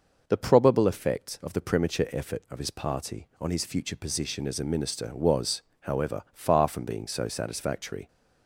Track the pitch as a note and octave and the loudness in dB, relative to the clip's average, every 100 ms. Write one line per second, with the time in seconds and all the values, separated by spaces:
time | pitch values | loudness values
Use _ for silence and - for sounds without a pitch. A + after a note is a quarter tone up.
0 | _ _ _ A2 - B2+ C3 A2+ G#2 - | _ _ _ -2 6 8 8 6 2 2
1 | - B1 - - D#2+ E2+ - F2 E2+ - | -2 -2 -6 -10 -6 -6 0 2 2 0
2 | - - - - _ B1+ C#2 - D2 C2+ | -2 -2 -6 -10 _ -10 -10 -6 -4 -4
3 | - - - _ D#2+ E2+ - F#2 - - | -6 -12 -14 _ -4 -4 -2 -6 -6 -8
4 | D#2 D#2 D2 - C#2 C2+ C#2+ D#2+ C#2 - | -6 -4 -4 -4 -4 -4 -2 -2 -2 -6
5 | A1 A#1+ E2 C#2 A#1+ - _ _ - C#2 | -8 2 4 4 0 -6 _ _ -4 -2
6 | D2 G#1 - - - D#2 D2+ - A#1+ A1 | -2 -4 -10 -6 4 6 6 0 -6 -6
7 | A1 - A#1 - A1+ A1 - B1+ - G1+ | -6 -4 -4 -4 -6 -4 -6 -6 -8 -10
8 | G1+ _ _ _ | -12 _ _ _